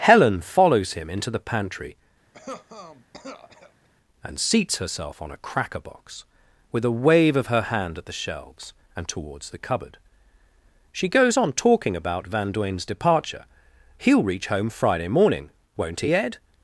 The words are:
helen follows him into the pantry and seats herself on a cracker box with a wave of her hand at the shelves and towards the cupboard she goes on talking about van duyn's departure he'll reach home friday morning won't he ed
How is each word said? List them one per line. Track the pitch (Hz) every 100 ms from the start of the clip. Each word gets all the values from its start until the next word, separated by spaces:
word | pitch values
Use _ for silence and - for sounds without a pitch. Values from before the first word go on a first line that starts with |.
helen | - 233 127 92
follows | - - 185 117 92
him | 85 78
into | 95 120
the | 113
pantry | - 113 98 - - - _ _ _ - - 247 _ 220 170 139 _ - 269 - - - 185 _ _ _ _ _
and | - -
seats | - 226 180 -
herself | 87 - 76 -
on | 76
a | 71
cracker | - 131 127 -
box | - - - - _ _ _ _ _
with | 117
a | 120 117
wave | 139 165 160 139
of | 120
her | 120
hand | 101 117 87 82
at | -
the |
shelves | - - 76 65 - - _ _ -
and | 85
towards | - 76 71 -
the | -
cupboard | - 127 - - _ _ _ _ _ _ _ _ _
she | - 185
goes | 262 247 247
on | 196
talking | - 233 233 - 87
about | 85 87 90
van | 107 101
duyn's | 107 98 92
departure | - 104 170 160 - - - _ _ _ _ _
he'll | 240 277
reach | 107 92 -
home | 101 110
friday | - 117 85 85
morning | 143 202 82 71 _ _ -
won't | 82 85
he | -
ed | 175 240 - _ _